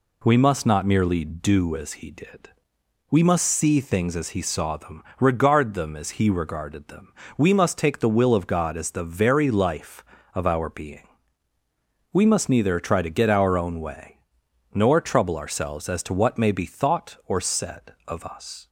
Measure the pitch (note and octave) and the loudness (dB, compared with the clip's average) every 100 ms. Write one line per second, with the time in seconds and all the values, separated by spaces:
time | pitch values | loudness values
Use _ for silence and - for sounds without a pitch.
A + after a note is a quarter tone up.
0 | _ _ A#2 A#2+ C#3 C3+ A#2 G2 G2 G2 | _ _ 4 6 6 4 2 2 4 2
1 | F2+ F2 D#2 E2+ G2+ G2 F2 D#2 D2 - | 4 0 -2 -4 2 2 2 -4 -8 -14
2 | D#2 D2+ - - - _ _ _ _ _ | -16 -16 -20 -20 -20 _ _ _ _ _
3 | _ D3+ E3+ F3 - - D3+ D3 - G2 | _ 2 4 2 0 0 2 0 0 -2
4 | F2 E2 D#2+ F#2 - - D#2+ D2+ - D#2 | -2 -6 -6 -8 -6 -4 -4 -6 -12 -20
5 | - - C3 B2 C#3 D3 A#2+ G2 D#2 D2+ | -20 0 0 2 2 2 0 -4 -8 -8
6 | D2 - G#2+ F2+ D#2 D#2 D2+ D2+ - - | -12 0 0 0 -4 -8 -10 -14 -18 -20
7 | - - - - D#3+ G3 E3+ - D3+ - | -20 -20 -16 0 2 4 2 0 -2 0
8 | A#2 G#2+ B2+ A2 F2 F2 E2 D#2+ D#2 F#2 | 0 2 2 2 0 -4 -4 -6 -8 -8
9 | E2+ F2 A2 C#3+ D3 G#2 F#2 D2+ - - | -10 0 2 2 2 2 0 -2 -12 -20
10 | _ - _ - F2 E2 D#2+ - D2+ D2 | _ -20 _ -4 -2 -2 -4 -10 -14 -16
11 | _ _ _ _ _ _ _ _ _ _ | _ _ _ _ _ _ _ _ _ _
12 | _ F3 G#3+ G#3+ - B2 G2 F2 - G2 | _ 2 4 2 2 2 2 -2 0 0
13 | E2 D#2+ A2 G2+ F#2+ F2+ F2 E2 D#2 C2+ | 0 0 2 4 4 2 -2 -6 -10 -12
14 | - _ _ _ _ _ _ G2 A2 D#3+ | -20 _ _ _ _ _ _ 0 2 2
15 | - C3+ F2+ D#2 D2+ - D2 D2+ - F2 | 2 0 0 -4 -8 -6 -6 -8 -6 -8
16 | - F#2 A#2 - A2 F#2+ F2 - C#3+ E3 | -4 0 0 2 0 0 -6 -2 -2 -2
17 | - - - F#2+ - - - - - _ | -6 -20 -4 -4 -2 -6 -8 -14 -20 _
18 | - E2+ - - - - - | -12 -12 -12 -16 -18 -18 -20